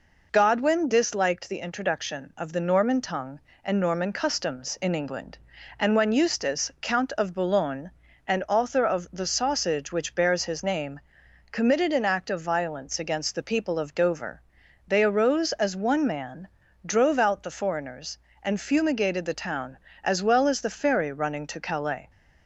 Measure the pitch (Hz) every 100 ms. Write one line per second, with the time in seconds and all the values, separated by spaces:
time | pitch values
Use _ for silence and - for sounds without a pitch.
0 | _ _ _ 208 208 233 285 330 311 226
1 | 233 208 185 175 - 190 175 175 190 160
2 | - 143 139 - 165 175 175 185 226 262
3 | - 156 131 143 _ _ - 202 180 170
4 | 185 202 311 - 170 127 127 - 185 165
5 | 143 131 - - - - - - 208 220
6 | 214 233 339 - 143 147 - - - 240
7 | 262 - 196 180 185 196 151 135 170 _
8 | _ _ - 190 - 208 240 269 233 180
9 | 175 180 185 - 254 285 180 151 143 175
10 | - - 175 175 - 156 190 180 143 143
11 | _ _ - - _ - 233 294 349 294
12 | 208 185 - 185 165 170 170 147 135 -
13 | 165 156 151 - - 226 214 160 147 -
14 | 175 156 110 - _ _ _ _ - 202
15 | 214 202 233 302 330 - 202 185 214 294
16 | 277 147 127 135 190 _ _ _ 170 214
17 | 277 269 214 196 175 - 196 156 139 127
18 | 160 - _ _ 196 202 - 285 311 240
19 | 196 180 170 - 185 147 127 135 - -
20 | - 185 208 240 285 262 220 - 294 247
21 | 151 139 151 147 147 160 - 160 147 135
22 | - _ _ _